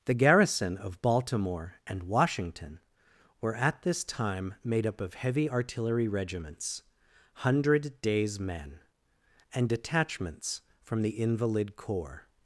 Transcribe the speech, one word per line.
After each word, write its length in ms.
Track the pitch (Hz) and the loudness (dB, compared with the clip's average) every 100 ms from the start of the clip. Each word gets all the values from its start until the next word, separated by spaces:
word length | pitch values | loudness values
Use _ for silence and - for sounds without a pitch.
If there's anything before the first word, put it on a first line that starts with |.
The 80 | - | 0
garrison 640 | 120 135 180 196 - 92 95 | 6 8 8 6 2 -2 -2
of 240 | 101 90 | -6 0
Baltimore 720 | 120 120 127 113 95 87 85 - | 4 4 2 0 0 -2 -8 -12
and 180 | - 95 | -10 -8
Washington 760 | 87 113 165 - 87 - 76 78 _ _ _ _ _ _ | 0 2 2 0 -6 -8 -14 -16 _ _ _ _ _ _
were 160 | 110 | -6
at 280 | 110 135 - | 0 -2 0
this 200 | 180 170 | -2 -2
time 520 | - - 107 92 95 101 | -4 -2 -2 -2 -6 -6
made 240 | 120 113 107 | -2 0 0
up 120 | 101 | -4
of 140 | 95 | -8
heavy 360 | - 127 131 151 | -4 -2 0 0
artillery 580 | 123 123 - 113 117 113 | -2 -2 -4 0 2 2
regiments, 760 | 101 92 92 76 - - - _ _ _ _ _ | 0 -2 -6 -8 -8 -8 -8 _ _ _ _ _
hundred 680 | - 127 139 147 151 147 131 | -2 2 2 4 4 2 -4
days' 380 | 110 107 107 101 | 0 2 2 -2
men, 400 | 95 82 71 71 _ _ _ _ _ _ _ | -4 -6 -10 -16 _ _ _ _ _ _ _
and 160 | 131 120 | -2 0
detachments 920 | 113 - 165 156 - 90 76 - - _ _ | 0 0 0 0 -4 -6 -6 -8 -8 _ _
from 180 | - 113 | -4 0
the 100 | 107 | 0
invalid 640 | 110 113 113 117 107 101 | 0 0 0 0 0 -2
corps. 520 | - - 98 73 76 _ _ | -6 -6 -4 -6 -14 _ _